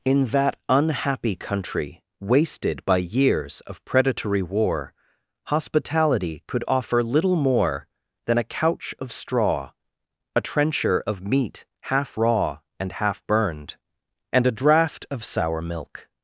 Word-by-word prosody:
In 135 +1 +3
that 140 +3 +1
unhappy 135 -5 +1
country, 100 +1 -5 0.2
wasted 125 +11 +2
by 95 -1 +4
years 90 - +1
of - - -13
predatory 130 -6 +1
war, 100 +5 -2 0.5
hospitality 150 - +2
could - - -3
offer 120 -2 +1
little 155 +10 +2
more 130 - +1 0.4
than 120 0 +2
a - - 0
couch 160 +8 -2
of 130 -2 -8
straw, 70 - +1 0.6
a - - +4
trencher 145 -10 +1
of 100 -3 -4
meat 125 +3 -2 0.2
half 135 -3 -2
raw 115 -1 +1 0.2
and 95 -1 -4
half 105 -2 -2
burned, 100 -9 -1 0.6
and 125 0 +4
a 125 - +4
draught 150 +7 +3
of 130 -5 -6
sour 80 -5 0
milk. 85 -2 -9
120 Hz, 130 wpm, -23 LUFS, 100-140 Hz, 0.6 s, by